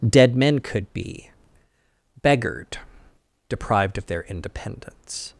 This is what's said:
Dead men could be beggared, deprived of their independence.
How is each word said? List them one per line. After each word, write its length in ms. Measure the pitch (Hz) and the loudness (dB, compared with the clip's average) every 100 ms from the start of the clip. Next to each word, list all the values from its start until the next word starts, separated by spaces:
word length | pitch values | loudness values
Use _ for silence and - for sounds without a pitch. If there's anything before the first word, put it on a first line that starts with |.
| 113 | 6
Dead 280 | 135 127 | 8 8
men 240 | 123 143 143 | 6 2 2
could 320 | - 107 101 | -2 -6 -6
be 340 | 95 90 - - _ _ _ _ _ _ _ _ - | -10 -10 -14 -18 _ _ _ _ _ _ _ _ -2
beggared, 560 | 143 143 113 60 - - - - - _ _ _ _ | 2 2 0 -8 -14 -16 -18 -20 -20 _ _ _ _
deprived 480 | - - 104 98 101 | -10 0 0 0 -4
of 80 | - | -6
their 160 | 87 | -8
independence. 1040 | - 90 - - - - - - - - - | -6 -12 -10 -12 -12 -14 -18 -20 -16 -14 -14